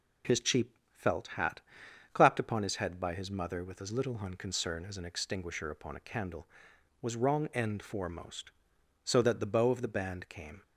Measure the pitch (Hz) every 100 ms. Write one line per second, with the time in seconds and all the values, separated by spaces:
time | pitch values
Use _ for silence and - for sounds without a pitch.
0 | _ _ - 123 - 127 120 _ _ _
1 | 110 85 - - 82 - _ - - -
2 | - - 143 - - 110 95 - 92 90
3 | 90 90 95 98 87 90 92 92 98 113
4 | 135 110 95 92 98 - 90 82 95 98
5 | 87 - - 98 87 - 78 76 78 71
6 | - 120 95 85 - - - - _ _
7 | 117 117 131 147 151 123 110 104 - 107
8 | 90 82 - - - _ _ _ _ _
9 | - 131 117 107 110 113 120 120 123 104
10 | 95 90 - - 76 76 _